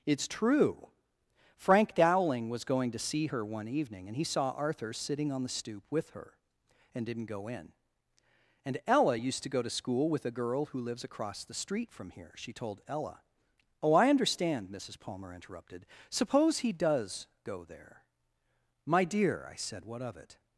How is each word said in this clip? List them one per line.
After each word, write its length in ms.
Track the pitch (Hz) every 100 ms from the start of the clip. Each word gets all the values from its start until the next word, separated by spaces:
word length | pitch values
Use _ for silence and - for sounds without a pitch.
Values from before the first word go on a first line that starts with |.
"It's 220 | - 143 -
true. 600 | - 220 294 147 - - _ _ _ _ _ _
Frank 380 | _ - 190 220
Dowling 560 | - 165 185 170 123 113
was 140 | 117
going 280 | - 131 127
to 80 | 113
see 280 | - 151 156
her 180 | 131
one 240 | 107 110 107
evening 400 | 139 135 98 92
and 80 | 120
he 80 |
saw 280 | 165 160 135
Arthur 420 | - 147 151 110
sitting 360 | 113 - 143 147
on 120 | 135
the 80 | 127
stoop 340 | - - 104 _
with 200 | 151 -
her, 280 | - - _ _ _ _ _ _
and 120 | 127 113
didn't 200 | 117 107
go 220 | 101 104
in. 240 | 117 76 _ _ _ _ _ _ _ _ _
And 160 | 135 127 -
Ella 300 | 247 185
used 280 | 120 127 -
to 60 | 135
go 120 | 131
to 100 | 117
school 380 | - - 123 156
with 160 | 151
a 60 | 123
girl 360 | 117 120 131 147
who 140 | 135
lives 240 | 120 120
across 400 | - - 107 98
the 100 | -
street 360 | - - 202 226
from 200 | - 92
here. 220 | - 82 -
She 160 | -
told 280 | - 117 101 -
Ella" 360 | 151 110 - _ _ _ _ _ _
"Oh, 100 | 156
I 160 | 160 262
understand," 640 | 285 226 - 170 139 92
Missus 260 | 98 - -
Palmer 380 | - 95 95
interrupted. 500 | 90 - 85 - 90 - - -
"Suppose 480 | - 240 277 320 -
he 120 | 240
does 560 | 170 165 143 101 - - _
go 220 | - 95
there. 400 | 85 78 - - _ _ _ _ _ _ _ _ -
My 160 | 170
dear, 420 | 175 208 185 87 65
I 60 | -
said, 280 | - 101
'What 180 | 104 117
of 140 | 127 85
it?'" 220 | - - _